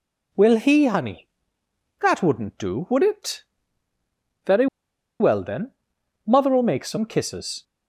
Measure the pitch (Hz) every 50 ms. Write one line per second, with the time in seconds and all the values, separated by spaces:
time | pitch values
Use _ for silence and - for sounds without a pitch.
0 | _ _ _ _ _ _ _ - 196 226 233 220 220 277 294 302 294 247 196 180
1 | 131 110 90 - _ _ _ _ _ _ _ _ _ _ _ _ _ _ _ _
2 | - 392 330 - - 160 127 - 107 104 _ _ 107 92 90 123 180 _ 240 277
3 | 381 427 415 _ - - - - _ _ _ _ _ _ _ _ _ _ _ _
4 | _ _ _ _ _ _ _ _ _ - 190 214 262 269 _ _ _ _ _ _
5 | _ _ _ _ 208 147 110 101 92 92 98 139 214 277 _ _ _ _ _ _
6 | _ _ _ _ _ 214 233 277 269 277 262 254 240 214 143 123 - - - 208
7 | 220 220 - 156 120 - - 90 - - - - _ _ _ _ _